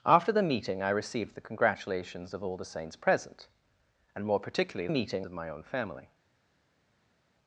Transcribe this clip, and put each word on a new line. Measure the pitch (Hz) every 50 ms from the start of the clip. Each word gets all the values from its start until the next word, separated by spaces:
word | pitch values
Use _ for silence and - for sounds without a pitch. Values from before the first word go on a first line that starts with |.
| _
After | 123 151 175 175 -
the | 208 214
meeting, | 196 165 135 104 - - 95 95
I | 95 98
received | 101 104 104 - - 120 101 - -
the | -
congratulations | - - 113 - 120 107 98 - - 107 95 92 87 - - 92 90 92 -
of | 92 101
all | 92 92
the | 92 95
Saints | - - 80 80 80 -
pres'ent, | - - 190 180 131 - - - - - _ _ _ _ _ _ _ _ _ _ _ _ _ _
and | 98 104
more | 104 104 -
particularly | - 127 - - 185 180 - 98 87
meeting | - 165 131 104 - - 95 95
of | 92
my | 90 85 82 82
own | 76 76
family. | 78 - - 131 113 95 73 65 69 _ _ _ _ _ _ _ _ _ _ _ _ _ _ _ _ _ _ _ _ _ _ _ _ _ _ _ _